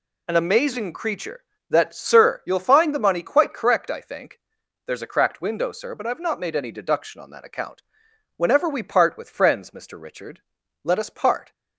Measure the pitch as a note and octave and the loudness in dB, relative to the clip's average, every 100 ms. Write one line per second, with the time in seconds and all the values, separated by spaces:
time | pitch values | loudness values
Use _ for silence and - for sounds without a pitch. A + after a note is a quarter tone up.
0 | _ _ - E3+ E3+ G#3+ C#4+ A#3+ G3+ - | _ _ -2 0 2 0 0 -4 -8 -6
1 | A3 G3+ - - _ _ _ D#3 - - | -8 -6 -10 -14 _ _ _ 2 2 -6
2 | - A#3 F#3 - - F3+ F#3 C#4+ E4 C#4 | 4 6 6 0 -4 -4 4 4 4 0
3 | G#3+ F3+ F3 C#4+ D#4 - A#3 A3+ - F2+ | 0 0 2 2 2 0 0 0 -2 -8
4 | - E2+ A#2 _ _ _ _ _ - B2 | -8 -14 -14 _ _ _ _ _ -8 -6
5 | A2+ - B2+ - F#3+ G#3+ A2+ F2 G2 A#2+ | -2 0 0 0 -6 -4 -4 -6 -12 -8
6 | A3 C4 E4+ D#3 F3 D#3 B2 G#2 G2 D3 | -8 -6 -4 -4 -4 -4 -6 -10 -2 -2
7 | - - C#2 C#2+ - - A2+ - _ _ | -2 -18 -18 -18 -14 -8 -10 -10 _ _
8 | _ _ _ _ F3 C#4 E4+ C#4 - F#3 | _ _ _ _ 2 2 0 -6 0 2
9 | E3+ - G2+ - F#3 A2+ F#2 F#2+ - F2 | 2 0 -16 2 2 2 -6 -18 -16 -14
10 | D#2 - G#2 F3 _ _ _ _ D3 F#3 | -14 -14 -16 -18 _ _ _ _ -2 -2
11 | G#3+ - C4+ - - _ _ | -2 -2 0 0 -6 _ _